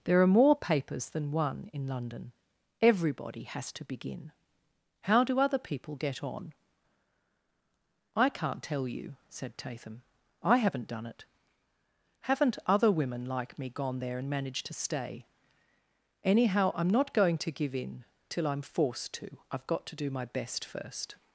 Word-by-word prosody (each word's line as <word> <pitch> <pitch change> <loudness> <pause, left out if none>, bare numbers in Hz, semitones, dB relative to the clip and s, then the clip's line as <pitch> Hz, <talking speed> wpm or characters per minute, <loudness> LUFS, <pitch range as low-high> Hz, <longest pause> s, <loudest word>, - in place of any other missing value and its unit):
"There 180 +1 +6
are 185 - +8
more 250 +10 +9
papers 150 - -1
than 150 -2 -4
one 160 +5 -1
in 140 -2 -5
London. 120 -2 -7 0.5
Everybody 190 -10 +3
has - - -7
to - - -10
begin. 65 -1 -9 0.7
How 230 +5 +6
do 260 +1 +1
other 275 -1 +4
people 150 - -7
get 135 -2 -4
on?" - - -7 1.6
"I - - +6
can't - - -4
tell 140 -3 -3
you,' 130 +2 -8
said 130 - -10
Tatham; 120 -3 -11 0.4
"I 240 +8 +6
haven't 180 - 0
done 115 -1 -7
it." 115 - -13 1.0
"Haven't 265 -1 +2
other 205 +3 +6
women 125 -7 -2
like 130 +2 -5
me 130 -2 -5
gone 130 0 -4
there 125 0 -4
and 135 +2 -5
managed 135 -2 -3
to - - -7
stay? - - -4 1.0
Anyhow, 200 -1 +5
I'm 170 +1 +1
not 275 +8 +3
going 185 -6 +5
to 165 +2 -3
give 145 -2 -3
in 130 -1 -6 0.2
till 170 -3 -2
I'm 140 0 -2
forced 140 -4 -1
to, - - -10
I've - - -7
got - - -2
to - - -9
do 145 -2 -3
my 130 -2 -4
best 120 - -4
first. - - -8
145 Hz, 160 wpm, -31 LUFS, 130-195 Hz, 1.6 s, more